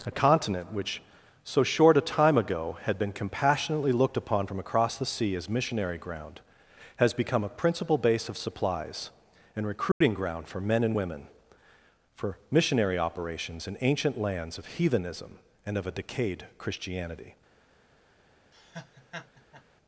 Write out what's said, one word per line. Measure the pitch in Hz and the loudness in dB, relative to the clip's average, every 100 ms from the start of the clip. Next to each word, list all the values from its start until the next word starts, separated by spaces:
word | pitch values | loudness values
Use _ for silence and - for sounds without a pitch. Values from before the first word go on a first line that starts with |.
A | - | -8
continent | - 143 156 - 92 87 | 2 6 6 4 -4 -4
which | 107 95 - - - - _ | -6 -4 -8 -12 -20 -20 _
so | - - | 0 2
short | 123 - 160 151 | 2 8 8 8
a | |
time | - - 156 139 | 4 4 6 6
ago | 101 85 82 80 | 2 -2 -4 -4
had | - 95 | -4 0
been | 101 | -2
compassionately | - 101 - 139 143 - 156 139 | -2 -6 2 2 2 0 -2 0
looked | 120 131 123 | 2 2 0
upon | - 104 | 0 0
from | 98 95 | 0 -6
across | - 113 113 - | 0 2 2 -2
the | |
sea | 131 - 107 | -6 -2 -2
as | 92 82 | -2 -2
missionary | 117 - 117 92 85 | -4 -2 -2 -2 -4
ground | 90 80 76 80 _ _ _ - - - | -8 -10 -12 -16 _ _ _ -20 -20 2
has | 120 | 2
become | - 117 123 | 4 0 0
a | 101 | -2
principal | - 170 170 170 151 | 0 0 0 0 2
base | 117 113 - | 4 2 -2
of | 101 | -8
supplies, | - - 98 87 76 - - _ _ _ _ | -8 -2 -2 -2 -6 -10 -14 _ _ _ _
and | - 104 | -6 -6
recruiting | 101 - - 143 | -4 -2 2 2
ground | 95 92 82 82 | 2 -4 -4 -8
for | 95 | -6
men | 101 113 | 0 2
and | 113 | 2
women, | 110 90 76 69 - _ - _ - _ _ _ | 0 -2 -8 -14 -20 _ -20 _ -20 _ _ _
for | - 104 95 _ | -8 -8 -8 _
missionary | 131 127 131 101 90 | 2 4 2 2 2
operations | 85 90 85 82 - 85 - | 0 -2 -6 -6 -10 -10 -10
in | 101 | -2
ancient | 127 147 151 123 | 0 2 0 0
lands | 104 92 82 - | -2 -2 -6 -10
of | - | -12
heathenism | - 170 120 87 - - - _ _ - | -2 2 2 -2 -10 -14 -18 _ _ -4
and | 101 | -4
of | 92 | -4
a | |
decayed | 87 - - 113 87 - _ | -8 -8 -4 -4 -4 -10 _
Christianity. | - - - 90 85 82 - - _ _ _ _ _ _ _ _ _ _ _ - - 165 - - _ 170 - 131 _ 143 _ _ | -8 -8 -8 -8 -8 -10 -14 -20 _ _ _ _ _ _ _ _ _ _ _ -20 -20 -20 -20 -20 _ -16 -16 -20 _ -20 _ _